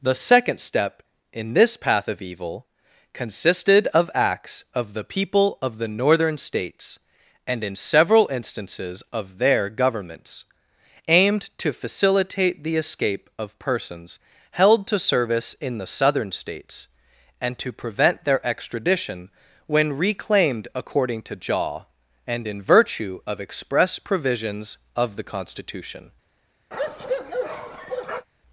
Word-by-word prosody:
The 130 Hz, +1 st, +2 dB
second 245 Hz, -, +5 dB
step -, -, -1 dB, 0.3 s
in 110 Hz, 0 st, -8 dB
this 235 Hz, -, +6 dB
path 105 Hz, -, +1 dB
of -, -, -5 dB
evil 90 Hz, -2 st, -10 dB, 0.5 s
consisted 180 Hz, -, +4 dB
of 170 Hz, +2 st, +3 dB
acts -, -, 0 dB
of 115 Hz, -5 st, -4 dB
the 110 Hz, -, -5 dB
people 200 Hz, -, 0 dB
of 130 Hz, -4 st, -4 dB
the 115 Hz, 0 st, -4 dB
Northern 150 Hz, +8 st, +2 dB
States, 90 Hz, -9 st, -3 dB, 0.5 s
and 125 Hz, -3 st, -3 dB
in 100 Hz, -2 st, -5 dB
several 165 Hz, -, +6 dB
instances 100 Hz, -6 st, -5 dB
of 95 Hz, -5 st, -7 dB
their 100 Hz, -, +3 dB
governments, 110 Hz, -8 st, -3 dB, 0.6 s
aimed 195 Hz, +5 st, +4 dB
to -, -, 0 dB
facilitate 190 Hz, -4 st, +1 dB
the 160 Hz, 0 st, -2 dB
escape 155 Hz, -10 st, -1 dB
of 110 Hz, 0 st, -9 dB
persons 85 Hz, -, -5 dB, 0.3 s
held 200 Hz, +2 st, +5 dB
to 210 Hz, -, +1 dB
service 115 Hz, -9 st, +2 dB
in 130 Hz, -5 st, -6 dB
the 95 Hz, -3 st, -8 dB
Southern 135 Hz, -6 st, +2 dB
States -, -, -4 dB, 0.5 s
and 125 Hz, 0 st, -4 dB
to 125 Hz, -, -2 dB
prevent 120 Hz, -, +1 dB
their 135 Hz, -2 st, +1 dB
extradition 115 Hz, -, -2 dB, 0.4 s
when 150 Hz, -1 st, +2 dB
reclaimed 180 Hz, -, +1 dB
according 125 Hz, -3 st, -2 dB
to -, -, -9 dB
jaw -, -, -3 dB, 0.4 s
and 120 Hz, -1 st, -4 dB
in 105 Hz, -2 st, -7 dB
virtue 105 Hz, -, +4 dB
of 105 Hz, -1 st, -5 dB
express 145 Hz, -, +1 dB
provisions 115 Hz, -, -3 dB, 0.2 s
of 120 Hz, -4 st, -2 dB
the -, -, -6 dB
Constitution. -, -, -9 dB
125 Hz, 120 wpm, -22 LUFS, 105-175 Hz, 0.6 s, this